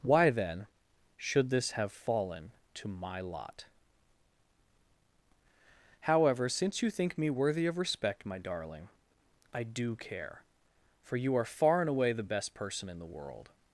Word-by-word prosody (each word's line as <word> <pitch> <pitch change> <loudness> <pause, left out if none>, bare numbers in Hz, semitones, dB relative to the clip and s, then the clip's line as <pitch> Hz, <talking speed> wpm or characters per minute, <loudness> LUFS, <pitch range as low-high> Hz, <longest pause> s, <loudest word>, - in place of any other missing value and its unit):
Why 155 +5 +8
then, 105 - -3 0.5
should 135 -2 +2
this 130 -1 +2
have 105 -3 -2
fallen 95 -9 -3 0.2
to - - -9
my 95 -1 -7
lot?... 90 -3 -10 2.4
However, 145 -6 +5
since 185 +9 0
you 235 - +3
think 180 -5 -2
me 155 -1 +1
worthy 150 +4 +2
of 170 +1 -1
respect, 180 - -1
my 95 -2 -7
darling, 80 -3 -9 0.6
I 120 - -3
do 115 0 -4
care, - - -10 0.6
for 125 - -3
you 130 +1 +1
are 120 - +3
far 160 +8 +4
and 160 - +1
away 125 -4 +3
the 115 -1 -5
best 100 +1 -3
person 100 -1 -6
in 85 -1 -11
the 85 - -12
world.... 70 -4 -13
120 Hz, 150 wpm, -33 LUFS, 95-150 Hz, 2.4 s, Why